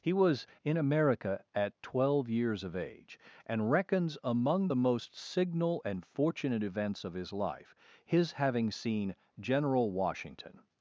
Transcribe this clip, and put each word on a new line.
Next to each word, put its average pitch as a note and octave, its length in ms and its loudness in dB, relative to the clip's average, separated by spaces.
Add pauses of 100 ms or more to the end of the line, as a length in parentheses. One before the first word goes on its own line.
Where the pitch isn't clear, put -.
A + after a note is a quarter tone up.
He E3+ 120 0
was F#3 340 4 (160)
in D#3 140 0
America C#3 760 2
at G#2 300 0
twelve C3+ 440 0
years A2+ 360 0
of F2 120 -6
age, - 440 -8 (260)
and A2 240 0
reckons E3+ 540 0
among C3+ 460 2
the C#3+ 100 0
most B2 400 2
signal E3+ 680 -2
and G2+ 200 -4
fortunate C#3 580 -2
events G2+ 400 -4
of F2 120 -8
his F#2 180 -8
life, F#2 420 -6 (300)
his E3 280 0
having A#2+ 380 0
seen G#2 460 -2 (240)
General B2+ 520 0
Washington. F2+ 680 -4 (220)